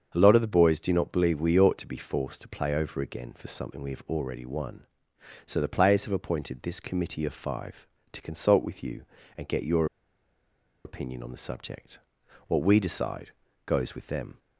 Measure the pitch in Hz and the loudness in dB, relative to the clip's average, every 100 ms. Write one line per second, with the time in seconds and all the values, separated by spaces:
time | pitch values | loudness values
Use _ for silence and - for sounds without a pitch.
0 | _ 87 98 117 110 87 85 80 - 87 | _ 6 8 8 4 4 4 4 0 0
1 | - 90 87 78 82 87 95 - - 65 | 0 0 0 2 2 6 6 4 -10 -12
2 | - 73 67 - - - 73 73 78 - | -6 -4 -4 -10 -16 -4 -2 -2 -2 -6
3 | 69 - 60 - - - - - 69 65 | -6 -8 -12 -12 -14 -10 -10 -8 -8 -8
4 | - 80 65 60 62 73 64 50 - _ | -6 -4 -4 -8 -8 -6 -6 -10 -20 _
5 | _ _ - - - 82 73 - 95 101 | _ _ -20 -20 -6 -2 -2 4 4 4
6 | - 98 - 80 76 65 90 - - 90 | 2 -6 -2 -4 -4 -8 -8 -8 -4 -4
7 | 85 - 76 - - 58 50 - _ _ | -4 -4 -6 -6 -6 -6 -8 -16 _ _
8 | _ - - 80 - 98 64 - 64 57 | _ -14 -10 -2 4 4 4 -8 -10 -10
9 | - _ - - 73 71 73 82 80 _ | -14 _ -18 -14 -4 -4 0 0 0 _
10 | _ _ _ _ _ _ _ _ - - | _ _ _ _ _ _ _ _ -18 -10
11 | 65 64 58 62 - 62 - - _ - | -8 -8 -10 -10 -10 -10 -10 -14 _ -20
12 | _ _ _ - _ 82 82 104 92 - | _ _ _ -20 _ 2 4 4 4 -4
13 | 55 50 - _ _ _ - 71 64 - | -6 -6 -14 _ _ _ -2 0 0 -8
14 | - 76 55 - _ | -8 -8 -6 -16 _